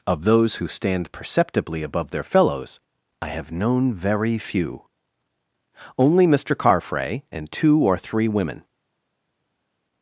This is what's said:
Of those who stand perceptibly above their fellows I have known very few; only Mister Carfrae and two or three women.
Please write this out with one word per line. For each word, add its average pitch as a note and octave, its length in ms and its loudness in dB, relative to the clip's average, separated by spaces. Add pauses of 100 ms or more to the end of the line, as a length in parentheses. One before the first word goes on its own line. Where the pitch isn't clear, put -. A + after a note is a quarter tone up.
Of E2 160 -2
those A2+ 320 4
who F2 120 -6
stand F#2 440 -4
perceptibly - 720 -2
above D#2 260 -4
their D#2 140 -4
fellows C3 560 0 (420)
I D#2 60 -8
have D#2 240 -8
known A#2+ 420 0
very G#2+ 460 -2
few; D#2+ 480 -6 (1080)
only E3 300 6
Mister D3 300 2
Carfrae F2 680 0 (100)
and D#2 200 -10
two D#3 320 4
or F#2 160 2
three A2 280 -2
women. F#2 360 -2 (1400)